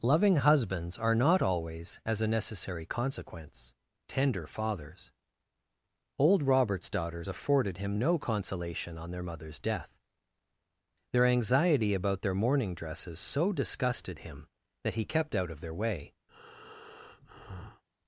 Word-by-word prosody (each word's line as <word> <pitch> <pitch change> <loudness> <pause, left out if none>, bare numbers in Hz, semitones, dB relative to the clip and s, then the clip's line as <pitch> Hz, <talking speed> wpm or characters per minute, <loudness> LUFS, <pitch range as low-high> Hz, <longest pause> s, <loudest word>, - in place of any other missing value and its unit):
Loving 165 - +5
husbands 115 - +2
are 115 0 +2
not 145 +11 +4
always, 85 -2 -2
as 110 -1 0
a 110 - +2
necessary 100 -6 0
consequence, 85 - -6 0.3
tender 130 - 0
fathers. 95 -5 -6 1.1
Old 160 +5 +5
Robert's 130 -9 +2
daughters 85 -1 -4
afforded 100 -2 0
him 100 +1 -2
no 160 +11 +2
consolation 85 -7 -3
on 85 +1 -8
their 90 0 -6
mother's 80 -3 -7
death. - - -4 1.2
Their 125 0 +5
anxiety 125 - +4
about 100 0 -1
their 95 -3 0
mourning 115 -2 +1
dresses 80 +1 -4
so 170 +8 +2
disgusted 125 - 0
him 75 -2 -13 0.3
that - - -2
he 110 -1 -1
kept 155 -1 -1
out 95 -4 0
of 80 -2 -10
their 80 -1 -7
way. 110 +6 -4
100 Hz, 125 wpm, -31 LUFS, 85-130 Hz, 1.2 s, Loving